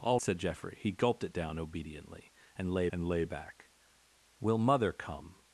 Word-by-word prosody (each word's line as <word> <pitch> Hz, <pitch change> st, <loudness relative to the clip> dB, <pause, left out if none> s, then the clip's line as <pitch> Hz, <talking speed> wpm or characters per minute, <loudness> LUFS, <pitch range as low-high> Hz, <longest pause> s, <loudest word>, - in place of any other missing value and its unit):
"All," 125 Hz, +1 st, +5 dB
said 100 Hz, -6 st, +1 dB
Geoffrey. -, -, -4 dB
He 105 Hz, -, +1 dB
gulped 120 Hz, +4 st, +2 dB
it -, -, -4 dB
down 80 Hz, -3 st, -3 dB
obediently 80 Hz, -2 st, -9 dB, 0.3 s
and 95 Hz, -1 st, -1 dB
lay 90 Hz, -1 st, +3 dB
and 85 Hz, -1 st, -2 dB
lay 85 Hz, -1 st, +2 dB
back. 80 Hz, -, -9 dB, 0.7 s
"Will 110 Hz, +1 st, +3 dB
Mother 135 Hz, +5 st, +5 dB
come?" -, -, -10 dB
90 Hz, 175 wpm, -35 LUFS, 80-110 Hz, 0.7 s, All